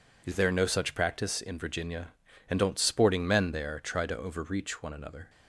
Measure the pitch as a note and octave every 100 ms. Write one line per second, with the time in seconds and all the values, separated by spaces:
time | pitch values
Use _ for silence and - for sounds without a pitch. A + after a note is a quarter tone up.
0 | _ _ - F2+ F#2+ F2+ F#2 - F2 -
1 | E2+ - G2 - - E2+ F2 E2 E2 E2+
2 | E2+ _ _ - - G2+ G2 - - -
3 | A2 F#2 F2 G#2 F2+ D#2 D2 D2+ - F2+
4 | E2+ A#1 F2+ E2 D#2 G2 - - D#2+ D2
5 | C#2+ C#2 G2 _